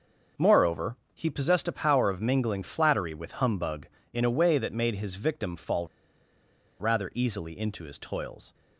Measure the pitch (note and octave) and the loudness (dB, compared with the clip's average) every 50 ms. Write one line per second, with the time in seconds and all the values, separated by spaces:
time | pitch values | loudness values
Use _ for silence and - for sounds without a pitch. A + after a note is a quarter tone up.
0 | _ _ _ _ _ _ _ - D3+ G3+ G#3+ C#3+ F#2 E2+ E2+ E2 E2 A2 B2 _ | _ _ _ _ _ _ _ 0 4 6 6 6 6 4 2 -2 -4 -6 -6 _
1 | _ _ _ - - D#3+ C#3 - C3+ D3 F3+ E3+ - - - - - D#3 C#3+ C3+ | _ _ _ -4 -4 -4 -2 -2 2 2 2 2 2 -4 -6 0 2 4 4 4
2 | A#2 G2+ F#2+ F2+ G#2+ A#2+ C3+ C3+ A#2 A#2 G2+ G2 F#2+ - - - D#3+ D#3 C#3 G#2+ | 4 2 2 0 0 2 2 2 2 0 0 -2 -4 -6 -2 2 2 4 4 2
3 | F2+ E2 D#2 D2+ E2 - - - C3+ A#2+ G#2+ F2+ F2 D#2+ D#2 D2+ D2 - _ _ | 0 -2 -4 -6 -8 -10 -4 -2 0 0 0 0 -2 -2 -4 -6 -10 -16 _ _
4 | _ _ - A#2+ A#2+ A#2+ A#2+ C#3 E3+ F3 D#3+ C3+ A2 - F2+ A#2 A#2 A#2+ G#2+ F#2+ | _ _ -4 0 0 0 2 4 4 4 4 2 0 -2 -2 0 0 0 0 -2
5 | G#2+ G2 F#2 F#2+ A2 D#3 - _ G#2 F2+ F2 - - - G2 F2 F2 E2 _ _ | -4 -6 -6 -2 -2 -4 -2 _ -4 -4 -4 -6 -4 -4 -2 -2 -2 -6 _ _
6 | _ _ _ _ _ _ _ _ _ _ _ _ _ _ _ _ G2+ A2 A2+ G#2+ | _ _ _ _ _ _ _ _ _ _ _ _ _ _ _ _ 0 0 0 0
7 | G2+ - _ A#2+ B2+ A#2 - G2+ E2 E2 D#2+ D#2 A2 G#2+ G#2 - E2 D2 C#2 - | -2 -2 _ 0 0 0 0 -2 -4 -6 -6 -4 -4 -4 -4 -4 -10 -10 -8 -10
8 | - - G2+ F2 D2 B1 G1+ - - - _ _ _ _ _ | -6 -4 -4 -4 -4 -6 -8 -12 -16 -18 _ _ _ _ _